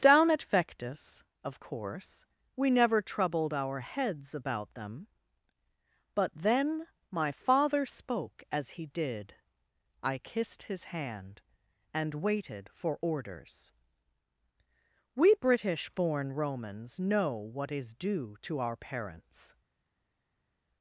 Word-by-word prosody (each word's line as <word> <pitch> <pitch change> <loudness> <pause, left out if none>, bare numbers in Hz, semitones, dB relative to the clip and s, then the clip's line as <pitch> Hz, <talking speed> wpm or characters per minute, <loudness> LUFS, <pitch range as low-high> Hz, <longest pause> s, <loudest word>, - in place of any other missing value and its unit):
Down 300 +4 +11
at 310 - +4
Vectis, 155 -7 -1 0.2
of - - -7
course, - - -8 0.3
we 270 +1 +3
never 235 -3 +7
troubled 165 -6 0
our 135 -1 -2
heads 160 - -3
about 125 -8 -4
them. 115 - -10 1.1
But 195 -4 +2
then 275 - +2 0.2
my 155 -6 0
Father 280 - +4
spoke 240 - -5
as 150 -4 -1
he 165 -2 -8
did, 130 - -4 0.7
I 135 -1 0
kissed 230 - -2
his 190 -4 -3
hand, 105 - -7 0.5
and 155 -1 -1
waited 150 - -2
for 160 -4 -3
orders. 135 - -5 1.4
We 365 - +9
British 240 - +2
born 150 -7 0
Romans 120 - -4
know 190 - +2
what 120 +8 -6
is 135 -6 -5
due 150 - -3
to 155 -4 -3
our 120 -2 -1
parents.' 105 -9 -8
155 Hz, 110 wpm, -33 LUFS, 125-210 Hz, 1.4 s, Down